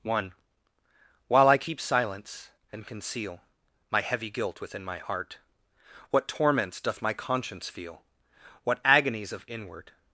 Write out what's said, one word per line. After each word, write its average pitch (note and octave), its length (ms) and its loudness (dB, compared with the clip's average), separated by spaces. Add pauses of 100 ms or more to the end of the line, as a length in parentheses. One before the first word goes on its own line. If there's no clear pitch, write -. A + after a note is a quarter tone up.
One G#2+ 300 -2 (960)
While C3+ 220 8
I C#3 80 8
keep D#3+ 240 -8
silence, G#2+ 680 -4 (200)
and A2 160 -12
conceal G#2 540 -8 (480)
My G#2+ 120 2
heavy A2+ 280 -4
guilt G2+ 320 -4
within G2 240 -10
my F#2 140 -8
heart, F2+ 400 -8 (760)
What C3+ 160 2
torments C3+ 540 0
doth - 200 -4
my A2 120 -2
conscience B2 560 -6
feel! E2 340 -14 (640)
What B2 180 0
agonies C3+ 480 4
of G2 160 -10
inward G2 460 -12 (200)